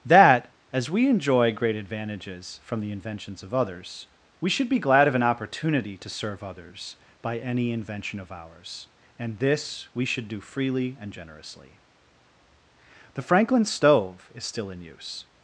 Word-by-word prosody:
That, - - +9 0.2
as 130 0 -2
we 235 - +3
enjoy 135 - +4
great 110 0 -1
advantages 105 -3 -10
from 115 - -6
the 105 -1 -6
inventions 100 -2 -10
of 95 - -15
others, 95 -9 -4 0.3
we 180 - -1
should 245 +7 0
be 260 - +2
glad 140 -2 +6
of 145 - +1
an 125 - +2
opportunity 120 -1 -1
to - - -14
serve 105 -2 -7
others 95 -4 -13 0.3
by 115 0 -5
any 120 0 -2
invention 105 -2 -7
of 95 0 -16
ours; 80 -7 -14 0.3
and 115 -3 -8
this 145 +3 -2
we 125 +2 -2
should 125 -4 -3
do 110 -2 -8
freely 130 +3 -4
and 105 -1 -11
generously. 80 -4 -17 1.4
The 135 - -6
Franklin 215 - +4
stove 105 - +3
is 120 - -10
still 110 -4 -6
in 90 -2 -13
use. 85 -2 -12
115 Hz, 160 wpm, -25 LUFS, 100-135 Hz, 1.4 s, That